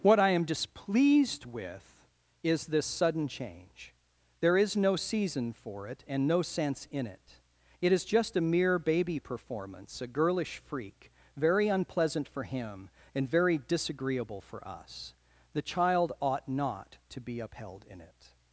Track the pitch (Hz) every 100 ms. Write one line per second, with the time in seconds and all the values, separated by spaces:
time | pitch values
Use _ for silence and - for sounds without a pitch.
0 | - 214 196 180 160 160 - - - 214
1 | 285 294 262 - 123 117 92 90 - _
2 | _ _ _ _ 165 160 - 156 - -
3 | 165 160 147 - 117 87 87 - - _
4 | _ _ _ _ 170 185 208 202 196 185
5 | - 220 196 139 117 110 113 101 101 135
6 | - 135 139 175 165 - 147 135 - 143
7 | 113 92 - - _ _ _ _ 180 180
8 | - 220 214 185 165 170 185 180 160 160
9 | 170 151 - 123 _ 110 98 95 - -
10 | 123 123 165 185 156 - - 143 101 _
11 | - _ _ - 160 190 208 190 180 -
12 | 160 156 139 139 113 131 113 98 95 _
13 | - 139 131 165 180 160 123 170 - 143
14 | 135 127 110 101 - 104 95 87 - -
15 | - _ _ _ _ 151 - 180 180 180
16 | 170 - 139 135 - 135 139 98 - -
17 | _ 135 120 117 110 - 104 95 - 92
18 | 82 _ - _ _